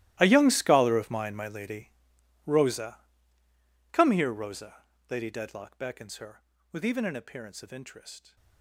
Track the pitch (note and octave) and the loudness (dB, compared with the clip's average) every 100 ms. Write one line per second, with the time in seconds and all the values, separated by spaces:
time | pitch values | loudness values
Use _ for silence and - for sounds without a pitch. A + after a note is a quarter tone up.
0 | _ - F#3 C#4 C#4+ - - C#3 A#2+ A#2 | _ 2 6 8 6 2 4 6 6 2
1 | G#2+ A2+ G#2+ G#2 G#2+ G#2+ G2+ G#2+ - _ | -2 -8 -6 -8 -10 -12 -12 -14 -14 _
2 | _ _ _ _ - D3+ C3+ A#2 A2+ - | _ _ _ _ 0 2 2 0 -10 -14
3 | _ _ _ _ _ _ _ _ _ - | _ _ _ _ _ _ _ _ _ 2
4 | E4 F#3 C#3 G#2+ G#2 G2 G#2 - _ _ | 4 4 0 -2 -10 -10 -16 -20 _ _
5 | _ B2 A2+ A2+ A2 G#2 - _ B2+ - | _ -6 -6 -8 -10 -12 -16 _ -12 -12
6 | G#2+ - G#2+ - _ _ _ E3 G#3 B3+ | -18 -16 -18 -20 _ _ _ -6 -4 -4
7 | G#3 B2+ - C3 A2 - G#2+ C3 C3 A2+ | -6 -8 -12 -14 -14 -16 -16 -16 -16 -20
8 | - - _ _ _ _ | -20 -20 _ _ _ _